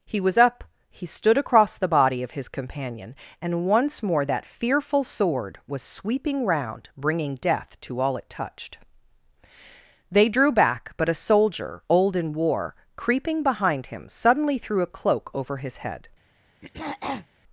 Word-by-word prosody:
He 210 - -3
was 190 +1 +1
up, 245 +1 +6 0.3
he 180 - -11
stood 220 +7 +3
across 225 -7 +5
the 185 - -1
body 130 -6 +3
of 125 - -7
his 135 -3 -4
companion, 130 -2 -9 0.3
and 175 0 -3
once 235 +7 +2
more 160 -8 +1
that 140 - -3
fearful 280 +3 0
sword 155 - -2
was 140 -2 -5
sweeping 265 - -1
round, 145 - -2
bringing 150 0 -2
death 125 - -2
to 125 - -8
all 130 0 0
it - - -15
touched. - - -9 1.3
They 205 +3 +6
drew 265 +6 +4
back, - - +2
but 160 -1 0
a - - +3
soldier, 210 +2 +2
old 185 +3 +3
in 160 -3 -3
war, 160 +1 -2 0.2
creeping 285 +6 -1
behind 190 - 0
him - - -13
suddenly 280 +4 +3
threw 210 -5 -2
a 175 0 -4
cloak - - -1
over 140 +1 -5
his 130 -2 -5
head. - - -10
180 Hz, 155 wpm, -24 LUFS, 140-235 Hz, 1.3 s, up